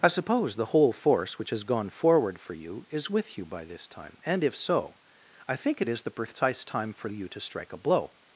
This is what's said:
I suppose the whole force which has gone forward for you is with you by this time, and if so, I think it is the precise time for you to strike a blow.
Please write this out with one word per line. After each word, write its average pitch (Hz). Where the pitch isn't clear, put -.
I 175
suppose 175
the 110
whole 147
force 98
which -
has 110
gone 110
forward 127
for -
you 82
is 151
with 208
you 95
by 82
this 82
time, 78
and 175
if 139
so, -
I 131
think 285
it 117
is 117
the -
precise -
time 110
for 107
you 101
to -
strike -
a -
blow. 123